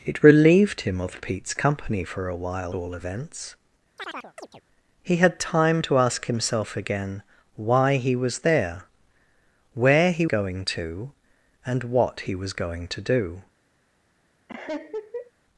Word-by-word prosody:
It -, -, -6 dB
relieved 160 Hz, +7 st, +8 dB
him 95 Hz, -3 st, -4 dB
of 90 Hz, 0 st, -8 dB
Pete's 95 Hz, +1 st, -6 dB
company 140 Hz, -9 st, -2 dB
for 90 Hz, +3 st, -8 dB
a 90 Hz, -, -6 dB
while, 90 Hz, +1 st, -7 dB
all 90 Hz, -1 st, -7 dB
events. 100 Hz, -, -10 dB, 1.5 s
He 180 Hz, -2 st, 0 dB
had 180 Hz, 0 st, +4 dB
time 165 Hz, -1 st, +2 dB
to 140 Hz, -4 st, +2 dB
ask 125 Hz, -1 st, +1 dB
himself 115 Hz, -3 st, -2 dB
again 100 Hz, -1 st, -6 dB, 0.3 s
why 130 Hz, +5 st, +2 dB
he 130 Hz, 0 st, -1 dB
was 125 Hz, -1 st, -2 dB
there, 100 Hz, -, 0 dB, 0.9 s
where 145 Hz, +9 st, +5 dB
he 170 Hz, -1 st, 0 dB
going 95 Hz, -, -3 dB
to, 95 Hz, +9 st, -6 dB, 0.5 s
and 125 Hz, -1 st, -3 dB
what 120 Hz, 0 st, 0 dB
he 100 Hz, -, -6 dB
was 95 Hz, +1 st, -7 dB
going 85 Hz, -1 st, -8 dB
to -, -, -7 dB
do. 95 Hz, -5 st, -2 dB
115 Hz, 125 wpm, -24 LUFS, 95-140 Hz, 1.5 s, relieved